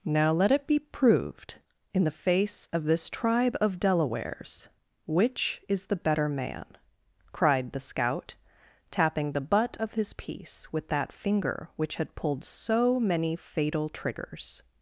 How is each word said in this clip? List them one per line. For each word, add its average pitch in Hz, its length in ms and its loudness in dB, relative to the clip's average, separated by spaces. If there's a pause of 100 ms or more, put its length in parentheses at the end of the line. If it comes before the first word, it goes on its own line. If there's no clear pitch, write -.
"Now 156 300 2
let 185 180 4
it 277 140 2
be 294 140 2
proved, - 800 2 (340)
in 185 120 4
the 156 60 2
face 190 640 0
of 160 120 -2
this 160 240 2
tribe 233 520 0
of 190 180 0
Delawares, 165 920 -2 (360)
which 196 640 0
is 196 180 -2
the 202 100 0
better 156 320 0
man," 139 380 -4 (680)
cried 135 400 2
the 135 80 -4
scout, - 560 -4 (540)
tapping 156 420 0
the 147 80 -2
butt 208 380 0
of 220 160 -4
his 214 200 -2
piece - 580 -12
with 156 180 -4
that 143 220 -2
finger - 640 -2
which 156 200 -4
had - 200 -6
pulled 143 280 -2
so 247 560 0
many 165 360 0
fatal 151 540 -2
triggers. - 720 -8 (200)